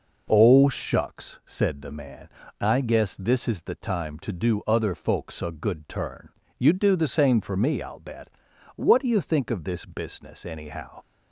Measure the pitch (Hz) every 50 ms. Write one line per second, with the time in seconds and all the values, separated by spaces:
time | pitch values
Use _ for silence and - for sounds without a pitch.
0 | _ _ _ _ _ - 110 104 113 120 131 139 139 139 - - - - - 92
1 | 73 - _ - - - - - _ - - - 117 85 73 71 73 80 73 76
2 | 71 69 67 - - - _ - - - _ _ 104 107 117 135 139 113 117 110
3 | 110 - - - 92 104 127 127 - 131 107 85 _ - 87 _ - - 95 87
4 | 82 78 76 78 - - 95 85 104 120 110 101 - - 110 113 110 101 87 -
5 | _ - 101 82 - - - - 98 85 82 80 - 107 90 80 76 - - 92
6 | 85 65 65 - - - _ _ _ _ _ _ 120 139 180 185 208 202 190 165
7 | 160 143 - - 147 135 123 110 - - 98 92 113 151 151 95 67 67 67 78
8 | 80 78 76 67 73 _ _ _ _ _ _ _ _ - _ - 123 165 226 262
9 | - 240 240 202 - _ 160 147 127 - 117 90 76 92 90 85 - - - 87
10 | 82 78 - - - - - - - 90 80 78 73 73 73 80 67 - - -
11 | _ _ _ _ _ _